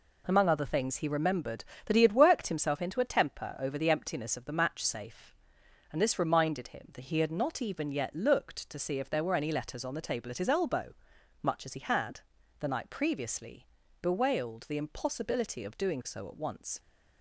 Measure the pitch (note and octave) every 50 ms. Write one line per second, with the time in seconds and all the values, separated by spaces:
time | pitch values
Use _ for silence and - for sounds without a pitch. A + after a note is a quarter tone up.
0 | _ _ _ _ - - F#3 G3 G3 F3+ D#3+ D3 C#3+ - - C#3+ C3 C3 - -
1 | - D3 D3 C#3+ D#3 F3+ G3 F3+ C#3+ A#2+ A2+ - - - - - - - G#3 A3+
2 | A#3 G#3+ G3+ A#3+ C#4+ F4 F4+ - - - E3+ D3+ - D#3 D3 - F3+ F3+ - B3+
3 | B3 - - B3 F3 C3+ _ - A2+ G#2 - - C3+ C3+ C#3 C#3+ D#3+ D#3+ D#3 D3
4 | - - - C3 A2 A#2 - B2 B2 - D3 E3 E3 - - - - - - A2
5 | G#2 A#2 - - - - - - _ _ _ _ _ - - _ _ _ - D#3
6 | G3+ A3+ - - F3 D#3+ E3 E3 D#3+ D#3+ D3+ C3+ A#2+ - - - - - - -
7 | C3 - D#3+ D#3 D#3+ D3+ D#3+ F3 A#3 D#4+ - - B3 G#3+ F3+ - D3+ D3 C#3 C#3+
8 | C3+ - - D3+ G#3 C#4 C#4+ - - - - - - _ - C#3+ - - D3 C3+
9 | C3 - - D3+ D#3+ F#3 F#3 D3+ D3 D#3 D#3 C3+ A2 - - B2 - B2+ C3 D#3
10 | - - C#3+ A#2+ - A#2+ B2 - F#3 A3 C#4 F4 F4 C4 - B2 - - - -
11 | - _ - - - _ _ - - D3 - - - - - C#3 - - A#3+ F3
12 | A2+ G#2+ C3+ - _ _ _ _ _ _ _ _ - C#3+ C3 A#2 - - - -
13 | - E4 C#4+ E3 A#2+ A#2 - - A2+ A#2+ A#2+ - - _ _ _ _ _ - _
14 | - F3 F3+ F#3+ B3 C#4 C4+ E3 B2 A#2 A2+ - - - D3+ D3 D3+ D3+ _ -
15 | - C#4+ - - A3 - B3 B3 A3+ - - - - G3+ - - G3 F#3+ D#3+ B2+
16 | - - - - G2+ - - B2 D#3 C#3 G2+ - - - - - _ _ _ _
17 | _ _ _ _